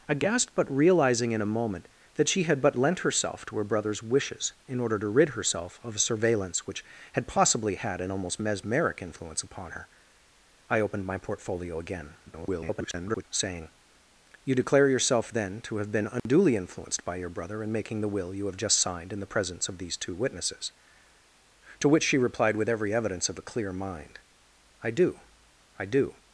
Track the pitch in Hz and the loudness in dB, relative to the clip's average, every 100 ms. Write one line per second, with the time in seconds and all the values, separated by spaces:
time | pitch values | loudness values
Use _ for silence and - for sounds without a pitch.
0 | - 143 190 240 - - 151 139 160 185 | -2 0 2 0 0 0 0 4 6 6
1 | 131 120 120 113 104 110 117 87 - _ | 6 4 2 0 0 0 -2 -4 -10 _
2 | - - 151 190 165 143 143 123 139 180 | -10 0 2 2 2 4 4 4 2 2
3 | 151 - - - - 107 101 107 107 104 | 0 0 -2 -6 -8 -6 0 0 0 -4
4 | 113 135 - - - - - 123 120 107 | 2 0 0 -6 -8 -8 -8 -4 0 0
5 | 104 113 160 117 90 90 87 - 117 101 | 4 4 4 2 -2 -2 -6 -12 -10 -2
6 | - 113 113 110 92 - - - - - | 0 2 4 2 0 -4 -6 -10 -12 -20
7 | - - - 202 185 120 107 90 113 90 | -6 -4 0 4 4 4 0 -2 -4 -2
8 | 92 98 90 - 107 101 98 131 135 - | -2 -2 -4 -2 -2 -2 -2 0 0 -2
9 | 90 - 85 78 - - 85 - - _ | -12 -10 -8 -8 -8 -14 -12 -12 -14 _
10 | _ _ _ _ _ _ _ 113 104 104 | _ _ _ _ _ _ _ 0 2 -2
11 | 95 92 - 101 - 90 87 82 87 92 | -4 -6 -6 -8 -6 -6 -4 -8 -6 -8
12 | 76 - - 78 85 87 80 104 87 87 | -10 -18 -18 -10 -4 -4 -4 -6 -6 -6
13 | 92 110 - - 101 87 80 _ _ _ | -4 -6 -4 -4 -4 -6 -12 _ _ _
14 | _ _ _ - - 127 123 139 139 127 | _ _ _ -10 0 0 6 6 6 4
15 | - 120 - 113 98 104 - 107 101 110 | 4 2 2 -4 -4 -6 -6 -4 0 0
16 | 104 120 113 147 190 110 90 - 82 - | 0 -4 2 4 6 2 -2 -10 -8 -6
17 | - 90 90 87 87 107 107 110 - 110 | -6 -6 -6 -8 -8 -6 -4 -4 -2 -4
18 | 104 101 90 98 101 92 107 - - 87 | -2 -2 -4 -4 -6 -4 0 2 0 -4
19 | 87 101 98 113 90 85 - 92 90 - | -8 -8 -2 -2 -2 -4 -8 -6 -10 -8
20 | - 90 131 90 - - - _ _ - | -8 -4 -4 -2 -8 -6 -12 _ _ -20
21 | - _ _ _ _ _ - - 143 156 | -20 _ _ _ _ _ -20 0 6 6
22 | - 139 123 - 110 107 107 113 104 113 | 6 2 2 2 2 2 0 0 0 0
23 | 107 92 - 92 - 127 101 92 95 82 | 0 -2 -4 -6 -6 -4 -4 -4 -6 -8
24 | 73 - _ _ _ _ _ _ 117 117 | -12 -20 _ _ _ _ _ _ -6 2
25 | 175 - - _ _ _ _ - 98 135 | 2 0 -18 _ _ _ _ -10 0 2
26 | 123 - _ | 2 -4 _